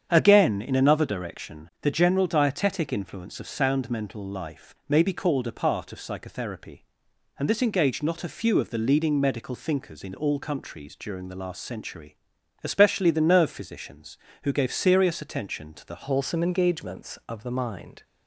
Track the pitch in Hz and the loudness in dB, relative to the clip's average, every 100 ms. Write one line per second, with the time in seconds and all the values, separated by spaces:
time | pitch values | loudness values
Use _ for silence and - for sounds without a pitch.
0 | _ 170 147 208 160 101 110 131 139 151 | _ 4 8 8 8 2 0 4 6 4
1 | 156 95 87 - - 78 80 _ - 110 | 2 -2 -4 -10 -14 -14 -16 _ -4 2
2 | 175 190 185 160 143 - 202 - 151 113 | 2 4 2 2 2 0 -4 -2 -4 -4
3 | 98 95 90 - 131 - 135 135 113 117 | -4 -10 -12 -12 -12 -2 0 0 -2 -4
4 | 104 110 98 98 80 80 - _ _ 147 | -4 -6 -6 -6 -6 -10 -20 _ _ 2
5 | 170 175 180 139 120 - 160 101 - - | 2 0 0 0 -2 -2 -2 -2 -6 -14
6 | - 101 - - 113 95 - 71 _ _ | -8 -8 -8 -8 -8 -8 -14 -18 _ _
7 | _ _ _ - 147 220 247 190 143 - | _ _ _ -6 -2 0 0 2 0 0
8 | 151 165 151 - 226 185 113 113 113 147 | -4 -4 -8 -2 2 2 0 -2 2 2
9 | 156 143 139 117 - 123 - 143 - 78 | 2 2 0 -2 -8 -8 -2 -4 -4 -12
10 | 98 95 151 143 - 139 - 80 71 - | -10 -2 0 0 -4 -6 -8 -14 -14 -12
11 | - 92 92 92 92 87 - 117 - - | -8 -6 -8 -6 -8 -8 -8 -8 -8 -12
12 | 76 _ _ _ _ _ 147 - 202 - | -16 _ _ _ _ _ -8 4 4 6
13 | 180 156 156 180 156 - 98 78 - 73 | 2 4 6 6 4 -2 -10 -10 -14 -16
14 | 78 - - - 143 139 131 - 185 185 | -20 -20 -20 -6 -2 0 -2 0 4 4
15 | 190 - 135 143 98 - 78 78 - 85 | 2 -2 -8 -8 -8 -10 -12 -16 -14 -12
16 | - 135 135 165 170 180 180 170 101 95 | -2 -2 0 -2 0 2 2 0 -6 -10
17 | - - - 113 120 127 120 101 90 - | -14 -16 -10 -8 -4 -2 -2 -6 -12 -18
18 | _ _ | _ _